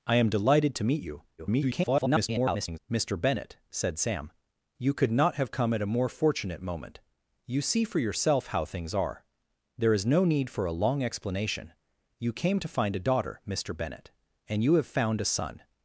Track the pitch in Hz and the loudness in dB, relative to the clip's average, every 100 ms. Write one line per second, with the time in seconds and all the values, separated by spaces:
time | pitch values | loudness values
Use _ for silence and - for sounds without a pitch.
0 | - 120 113 104 110 151 147 - 107 147 | 2 2 4 2 4 4 2 0 -2 0
1 | 82 73 _ - 82 123 135 - 170 135 | -4 -10 _ -8 0 0 0 0 0 2
2 | - 143 - 113 127 98 - 82 _ 113 | 2 2 2 2 2 0 -2 -8 _ -2
3 | - 92 127 143 - - _ - 92 78 | 0 0 0 0 -6 -16 _ -4 -4 -2
4 | 120 90 76 _ _ _ _ _ 123 143 | -2 -4 -8 _ _ _ _ _ -2 2
5 | 123 117 165 - 131 - 117 113 101 120 | 2 4 2 0 -4 0 0 0 0 0
6 | 127 - 156 143 95 80 92 82 64 - | -2 2 2 2 -6 -6 -6 -6 -8 -16
7 | _ _ _ _ - 131 - 226 226 165 | _ _ _ _ -6 -4 0 0 0 0
8 | 113 - 156 139 - 90 78 87 82 98 | -2 0 2 0 0 -4 -2 -6 -4 -2
9 | 80 - _ _ _ _ _ - 113 107 | -2 -4 _ _ _ _ _ 0 2 4
10 | 104 156 185 147 131 - 90 82 107 143 | 4 4 4 2 0 -2 -2 0 0 0
11 | 120 - 101 92 107 - - _ _ _ | -2 -4 -4 -4 -4 -6 -10 _ _ _
12 | _ _ 117 - 175 196 - - 104 95 | _ _ -4 0 0 0 -2 -2 0 0
13 | 90 131 62 53 - 95 - 78 78 - | 0 0 -2 -8 -6 -6 -6 -6 -6 -8
14 | - _ _ _ - 107 120 165 - - | -18 _ _ _ -4 0 4 4 2 -2
15 | 113 110 98 - 78 55 _ _ | 0 0 -2 -2 -6 -10 _ _